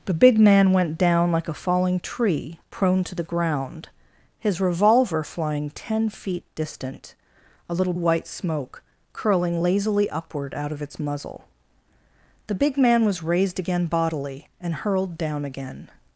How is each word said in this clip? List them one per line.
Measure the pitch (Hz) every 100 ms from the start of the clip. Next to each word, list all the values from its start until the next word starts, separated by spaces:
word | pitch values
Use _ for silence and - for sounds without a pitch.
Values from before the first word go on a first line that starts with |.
The | -
big | 165 254 220
man | 208 196 190
went | 185 175 160
down | 175 170 175
like | 165 165
a |
falling | 151 - 180 185 180
tree | - - 226 147 143 165 _
prone | - 185 185
to | 180
the | 170
ground, | 165 170 170 147 131 135 - _ _ _ _ _
his | 214 175
revolver | 185 170 208 240 247 160
flying | 160 - 156 147 147
ten | - - 220 220
feet | - - 175 _
distant, | - 151 - 131 143 - _ _ _ _ _ -
a |
little | 170 185
white | 175 170 165 -
smoke | - 170 156 127 - _ _ _
curling | - 220 185 175 170
lazily | 175 196 202 202 208
upward | 160 - 147 139
out | 135 147
of | 147
its | 147 -
muzzle. | 147 143 - 50 - _ _ _ _ _ _ _ _ _ -
The |
big | 190 285 277
man | 247 233
was | 214 180
raised | 165 175 190 185
again | 175 175 170
bodily | 165 165 156 139 135 - _
and | 175
hurled | 160 208 190 190 165
down | 156 151
again. | 143 135 131 135 160 _ _